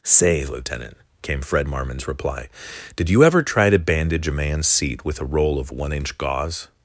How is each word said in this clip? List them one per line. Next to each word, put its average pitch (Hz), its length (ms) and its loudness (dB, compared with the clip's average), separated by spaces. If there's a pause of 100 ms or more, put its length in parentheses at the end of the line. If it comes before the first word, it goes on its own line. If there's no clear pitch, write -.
"Say, 85 420 4
Lieutenant," 62 520 -10 (240)
came 69 200 -4
Fred 73 260 0
Marmon's 65 420 -6
reply, 67 420 -6 (480)
"did 87 120 0
you 110 160 8
ever 165 180 6
try 104 280 4
to 98 80 6
bandage 80 500 0
a 76 40 -2
man's 73 340 -2
seat - 380 -2
with 76 160 -6
a 69 40 -4
roll 76 340 0
of 65 120 -6
one 71 220 -6
inch 71 260 -6
gauze? 69 500 -6 (160)